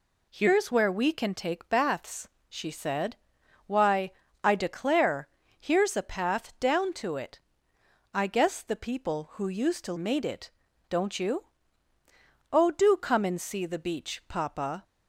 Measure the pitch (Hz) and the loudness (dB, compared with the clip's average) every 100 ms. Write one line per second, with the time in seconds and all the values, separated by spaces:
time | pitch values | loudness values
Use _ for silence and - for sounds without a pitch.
0 | _ _ _ - 208 392 415 240 208 185 | _ _ _ 0 4 4 2 2 2 2
1 | 277 311 214 185 180 170 - 226 285 - | -2 0 -4 -4 -6 -6 0 0 2 -2
2 | - - - _ _ - 165 - 156 143 | -8 -16 -16 _ _ -10 -10 -6 -4 -2
3 | 196 - _ _ _ _ - 202 208 190 | -4 -8 _ _ _ _ -2 4 4 4
4 | 185 _ _ _ 208 202 185 - 269 330 | -2 _ _ _ 0 2 0 -4 0 2
5 | 233 139 143 _ _ _ - 339 415 208 | 2 0 -8 _ _ _ 0 2 2 -2
6 | - - 180 214 - - 254 320 381 - | -6 -4 -2 -2 -6 -2 0 2 0 -4
7 | 196 143 120 - _ _ _ _ _ _ | -6 -6 -8 -16 _ _ _ _ _ _
8 | _ 202 196 226 349 - - 208 - 254 | _ -4 0 2 2 0 -8 -8 -4 -4
9 | - 151 156 - 196 190 285 349 - 175 | -4 -4 -6 -6 -4 0 -2 -2 -6 -6
10 | 185 285 165 107 - _ _ _ _ 175 | -2 -2 -2 -6 -14 _ _ _ _ -2
11 | 196 - 185 320 _ _ _ _ _ _ | -2 -4 -2 -4 _ _ _ _ _ _
12 | _ _ _ _ _ 294 339 320 403 392 | _ _ _ _ _ 4 4 6 4 4
13 | - 233 190 175 - 202 175 170 175 156 | 2 2 2 -2 -4 -6 -4 -4 -4 -6
14 | - - _ 180 151 - 139 170 _ _ | -8 -12 _ -4 -4 -4 -6 -6 _ _